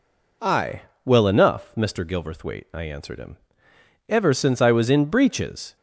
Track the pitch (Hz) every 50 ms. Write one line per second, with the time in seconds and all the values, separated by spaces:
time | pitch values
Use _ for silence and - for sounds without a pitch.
0 | _ _ _ _ _ _ _ _ - 190 175 123 80 58 - - - _ _ _
1 | _ 127 127 117 107 98 95 131 196 135 - - - _ _ 113 110 101 - -
2 | 90 80 90 87 80 80 78 - - 73 52 50 50 _ - 80 82 78 71 71
3 | - - 58 62 60 - - _ _ _ _ _ _ _ _ _ _ _ _ _
4 | _ - 208 233 208 160 131 - - 139 127 - 127 120 117 117 117 117 139 147
5 | 147 147 190 247 285 - - - 90 - - - - - _ _